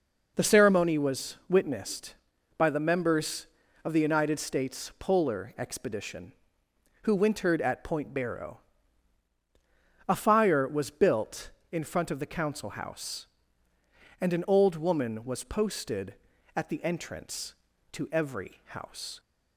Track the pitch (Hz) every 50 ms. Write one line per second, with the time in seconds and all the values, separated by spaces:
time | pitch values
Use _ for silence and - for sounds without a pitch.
0 | _ _ _ _ _ _ _ - 175 - - 208 208 202 190 180 170 170 156 151
1 | 143 139 131 - - - - - _ _ 175 190 - 156 131 98 - - - -
2 | - - - _ _ _ _ _ _ _ _ - 165 156 139 147 151 165 170 180
3 | 170 165 160 156 151 - - - - _ _ _ _ _ _ _ _ 175 160 160
4 | 156 151 160 156 151 147 156 147 - - - 143 131 131 - - - - - _
5 | - - 190 185 160 135 107 92 95 120 - - - - - - - 127 104 101
6 | - - - 85 90 104 - _ _ _ _ _ _ _ _ _ _ _ _ _
7 | - 226 208 180 202 220 208 - - 180 165 156 123 123 123 - - - 170 151
8 | 131 107 131 139 123 117 92 95 87 - - - _ _ _ _ _ _ _ _
9 | _ _ _ _ _ _ _ _ _ _ _ _ _ _ _ _ _ _ _ _
10 | - - 185 - - 220 214 220 220 196 160 139 135 135 151 147 139 - - _
11 | 214 180 131 110 101 - - - - - - _ _ _ - 165 147 - - 180
12 | 170 - 165 135 147 - - 180 160 151 135 - - 101 - 113 - - - -
13 | - - - - - _ _ _ _ _ _ _ _ _ _ _ _ _ _ _
14 | - - - _ 190 180 175 170 175 - 196 196 196 196 165 156 151 180 175 151
15 | 127 113 110 110 113 127 123 - - _ - 208 220 202 - - - - 113 98
16 | 98 95 - _ _ _ _ _ _ _ _ 170 160 - 160 - - 165 175 156
17 | - - 92 80 - - - - - - - _ _ _ _ _ _ _ - -
18 | 147 - - 160 156 139 131 101 92 - - _ _ - - - - - - -
19 | - - - - _ _ _ _ _ _ _